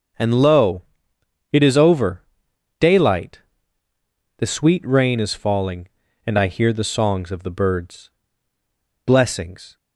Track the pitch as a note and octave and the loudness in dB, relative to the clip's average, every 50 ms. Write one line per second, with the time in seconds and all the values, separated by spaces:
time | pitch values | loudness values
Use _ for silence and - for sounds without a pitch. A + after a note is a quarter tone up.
0 | _ _ _ - A#2 A2+ A#2 B2 C3+ D3+ D#3 D3 A#2 F#2+ F2 F2+ _ _ _ _ | _ _ _ -4 -2 0 2 2 4 4 4 4 2 2 -2 -6 _ _ _ _
1 | _ _ _ _ _ _ _ _ _ _ - D3 C#3+ C#3 B2 C#3+ D3+ E3+ F3 C#3 | _ _ _ _ _ _ _ _ _ _ 0 2 2 4 4 4 4 4 4 2
2 | A2+ F#2 F2 - _ _ _ _ _ _ _ _ _ _ _ _ D#3 E3 F#3+ G3 | 0 -4 -4 -8 _ _ _ _ _ _ _ _ _ _ _ _ 0 2 2 2
3 | D#3 A2+ F#2+ F2 - - - _ _ _ _ _ _ _ _ _ _ _ _ _ | 2 2 0 -2 -6 -12 -20 _ _ _ _ _ _ _ _ _ _ _ _ _
4 | _ _ _ _ _ _ _ _ - - - - C#3+ D#3 F3+ F3+ - B2 C3 C3+ | _ _ _ _ _ _ _ _ -8 -6 -6 0 0 0 0 0 -2 0 0 0
5 | C3 B2+ B2 A2+ G#2+ G#2 - - - G#2+ G2+ G2 F#2+ F#2+ F2+ F2 F2+ _ _ _ | 2 0 -2 -2 -4 -6 -8 -6 -4 -2 -2 -2 -4 -6 -8 -10 -14 _ _ _
6 | _ _ _ _ _ A2 G#2 G#2 G2 F#2 - - A#2 A#2 A2 A2 G#2+ - - - | _ _ _ _ _ -4 -2 -2 -2 -2 -2 -2 -2 0 0 -2 -6 -6 -2 -2
7 | A2 G#2 G2 F#2 F2 E2+ G2 F2 F2+ F#2 F2 - G2 F#2+ F#2 F2+ F2 - - - | -2 -2 -2 -4 -6 -8 -12 -10 -10 -12 -6 -2 -2 -2 -2 -4 -8 -12 -20 -20
8 | - _ _ _ _ _ _ _ _ _ _ _ _ _ _ _ _ _ _ _ | -20 _ _ _ _ _ _ _ _ _ _ _ _ _ _ _ _ _ _ _
9 | _ - B2+ C3 B2+ - - - F2 F2 F2+ - - - _ _ _ _ _ | _ 2 2 2 2 0 -4 -10 -12 -12 -16 -20 -20 -20 _ _ _ _ _